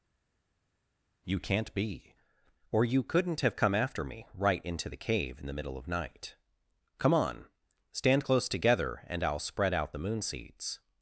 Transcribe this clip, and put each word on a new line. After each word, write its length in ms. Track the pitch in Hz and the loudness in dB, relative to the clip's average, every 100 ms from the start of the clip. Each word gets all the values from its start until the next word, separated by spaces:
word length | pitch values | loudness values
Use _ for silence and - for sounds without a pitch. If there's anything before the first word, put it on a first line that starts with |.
| _ _ _ _ _ _ _ _ _ _ _ _ | _ _ _ _ _ _ _ _ _ _ _ _
"You 140 | - 92 | -2 -2
can't 340 | - 101 107 | 0 -2 0
be 380 | - 110 76 - _ _ _ _ _ _ | -4 -4 -6 -14 _ _ _ _ _ _
or 100 | 110 | 2
you 200 | 117 131 | 4 2
couldn't 380 | - 170 180 156 | 2 0 0 0
have 140 | 127 | 0
come 200 | - 107 | 2 2
after 280 | 101 131 - | 2 0 -4
me 240 | 69 113 - | -6 -8 -14
right 320 | 92 98 92 | 0 2 2
into 240 | 87 85 - | -2 -6 -6
the 80 | 67 | -8
cave 420 | - 110 67 71 | -2 -2 -2 -6
in 80 | 69 | -6
the 60 | |
middle 240 | 71 69 65 | -6 -6 -8
of 100 | 65 | -6
night. 480 | 87 73 - - - _ _ _ _ _ _ | -4 -6 -10 -18 -18 _ _ _ _ _ _
Come 160 | 135 | 4
on. 320 | 165 82 58 - _ _ _ _ | 4 2 -4 -16 _ _ _ _
Stand 340 | - 127 139 | 0 4 4
close 260 | - 127 - | 4 2 2
together 560 | 90 113 113 67 57 - | 2 4 4 2 -4 -6
and 160 | 85 | -2
I'll 160 | 82 73 | 0 -2
spread 340 | - - 95 | -4 0 2
out 200 | 87 73 | 2 -2
the 60 | 73 | -4
moon 240 | 90 110 | -4 -4
seeds." 580 | 101 64 - _ - - _ _ | -4 -8 -12 _ -10 -12 _ _